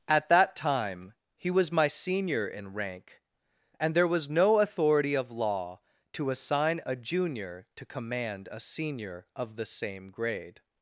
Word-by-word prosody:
At 155 0 +3
that 190 +2 +7
time 100 - -2 0.2
he 180 - -4
was 180 -3 +3
my 160 -3 +4
senior 180 - +1
in 100 -1 -11
rank 95 -3 -8 0.6
and 160 +1 0
there 175 +1 +5
was 165 -4 0
no 195 +7 +5
authority 150 -8 +3
of 130 -3 -1
law 100 -5 -3 0.3
to 145 -3 -2
assign 145 +5 +2
a 130 - -3
junior 120 - -4
to - - -12
command 115 -5 -6
a 110 - -11
senior 115 - -3
of 115 -3 -7
the 115 -1 -5
same 95 -2 -2
grade. 115 +4 -6
130 Hz, 155 wpm, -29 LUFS, 105-160 Hz, 0.6 s, that